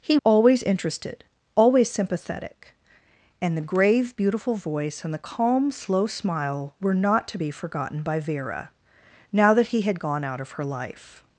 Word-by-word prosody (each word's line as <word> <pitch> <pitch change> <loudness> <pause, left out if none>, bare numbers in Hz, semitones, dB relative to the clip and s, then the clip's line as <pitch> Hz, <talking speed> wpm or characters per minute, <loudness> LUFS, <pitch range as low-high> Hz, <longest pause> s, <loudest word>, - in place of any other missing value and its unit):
He 310 - +3
always 225 +3 +6
interested, 180 -6 -3 0.3
always 240 +1 +6
sympathetic; 185 -6 -6 0.6
and 175 -2 -1
the 160 - -3
grave, 210 +10 +2
beautiful 225 +3 -1
voice 150 -5 -5
and 160 -2 -5
the - - -4
calm, 255 - 0
slow 195 -7 -1
smile 145 -9 -4
were 195 -1 +1
not 205 +4 +2
to 210 - -8
be 155 -6 -4
forgotten 155 -1 -7
by 155 0 -2
Vera, 150 -3 -6 0.6
now 210 +1 +6
that 235 0 +4
he 235 -2 0
had 200 -4 -1
gone 150 -3 -3
out 130 -1 -6
of 135 0 -10
her 150 - -7
life. 140 -3 -10
190 Hz, 165 wpm, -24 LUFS, 155-225 Hz, 0.6 s, always